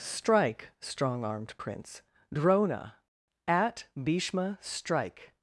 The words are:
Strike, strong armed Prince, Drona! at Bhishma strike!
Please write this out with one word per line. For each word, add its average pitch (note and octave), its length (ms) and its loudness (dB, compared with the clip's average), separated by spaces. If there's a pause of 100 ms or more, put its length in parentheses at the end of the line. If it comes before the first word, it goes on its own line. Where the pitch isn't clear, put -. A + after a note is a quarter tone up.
Strike, - 680 2 (100)
strong B2 420 -2
armed G#2+ 340 -4
Prince, - 460 -10 (300)
Drona! E3 600 2 (540)
at G3 400 0 (120)
Bhishma F#3 600 -2
strike! - 800 -4